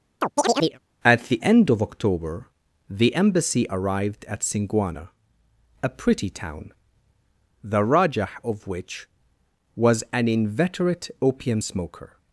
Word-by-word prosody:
At 120 0 +7
the - - -2
end 225 +1 +6
of 110 -4 +3
October 85 -7 -3 0.4
the 115 +5 +2
embassy 170 - +2
arrived 100 +2 -3
at 105 - -8
Singuana, 100 -6 -2 0.7
a - - -1
pretty - - -1
town, - - -12 0.9
the 105 -1 +1
rajah 135 - +3
of 110 -4 -6
which 90 -2 -9 0.7
was 115 +1 +3
an 120 -1 +1
inveterate 165 - -1
opium 130 -4 0
smoker. 90 -5 -8
110 Hz, 105 wpm, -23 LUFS, 100-130 Hz, 0.9 s, At